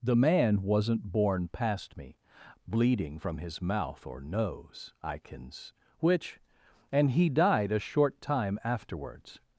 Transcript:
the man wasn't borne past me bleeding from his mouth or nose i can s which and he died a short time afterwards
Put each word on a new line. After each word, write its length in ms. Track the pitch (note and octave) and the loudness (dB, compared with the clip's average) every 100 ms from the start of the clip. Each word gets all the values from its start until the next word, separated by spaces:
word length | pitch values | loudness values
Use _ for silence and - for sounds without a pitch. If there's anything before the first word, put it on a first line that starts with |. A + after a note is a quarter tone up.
the 120 | A#2 | 4
man 480 | A#2+ C#3 F3+ A2+ G2+ | 4 6 6 4 2
wasn't 500 | F#2+ G#2+ G#2 A2+ A2 | 2 2 2 -2 0
borne 380 | G#2 G#2 F#2+ F2 | 0 2 0 -4
past 500 | - A#2 G2+ - - | -4 -2 -4 -8 -16
me 200 | C2 - _ - - - - | -16 -18 _ -20 -20 -20 -4
bleeding 520 | A2 A#2+ A#2 D2+ D#2 | 2 2 2 -2 -4
from 220 | F#2 D#2 | -6 -6
his 220 | E2+ - | -8 -4
mouth 460 | F2+ G#2 D2 C2 C#2 | -2 -2 -4 -8 -12
or 140 | C2 | -10
nose 720 | C#2 G2+ G#2 B1+ - - - _ | -6 -2 -2 -4 -14 -20 -20 _
i 160 | D#2 C#2+ | -10 -10
can 300 | - D2+ B1+ | -12 -14 -14
s 240 | - - _ _ _ | -16 -20 _ _ _
which 420 | E3 F3+ - - _ _ _ _ _ | 2 2 -2 -18 _ _ _ _ _
and 220 | C#3 D3 | 2 4
he 160 | B2+ F3 | 4 4
died 420 | C3+ F#3+ C#3 G2+ | 4 4 4 2
a 80 | G#2+ | 0
short 420 | - D3 C#3+ _ | 0 2 2 _
time 380 | - C#3 G2+ G#2 | -2 0 0 -2
afterwards 760 | - A#2+ - E2 C2+ B1 - - _ | -2 -4 -6 -8 -8 -12 -20 -20 _